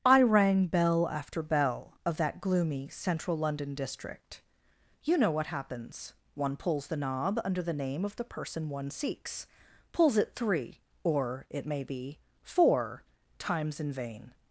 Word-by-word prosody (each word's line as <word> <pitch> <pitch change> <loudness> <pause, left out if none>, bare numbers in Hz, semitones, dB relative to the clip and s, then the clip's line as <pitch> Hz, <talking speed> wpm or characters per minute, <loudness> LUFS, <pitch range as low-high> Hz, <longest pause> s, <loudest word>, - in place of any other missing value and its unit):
I 260 +1 +10
rang 200 -5 +6
bell 170 -1 +3
after 155 +2 -4
bell 145 -5 +1
of 165 -2 0
that 155 -3 -1
gloomy 165 -8 +1
central 175 -2 -2
London 150 -2 -2
district. 135 -2 -8 0.6
You 330 +4 +4
know 245 -11 +5
what 155 -1 -1
happens. 135 -6 -7 0.2
One 140 -1 -1
pulls 145 -2 -2
the 160 - -4
knob 145 - -1
under 185 -2 -1
the 170 0 -2
name 140 +5 -2
of 205 0 -5
the 240 - -4
person 160 -9 -6
one 140 -1 -5
seeks 280 - -5 0.5
pulls 305 -11 +5
it - - +2
three, 195 - -1 0.2
or, 135 -6 0
it 140 - -5
may 145 -2 -3
be, 135 +2 -8 0.2
four 355 - +3 0.3
times 155 -3 -2
in 145 -1 -2
vain. 120 -2 -8
155 Hz, 155 wpm, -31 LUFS, 140-185 Hz, 0.6 s, I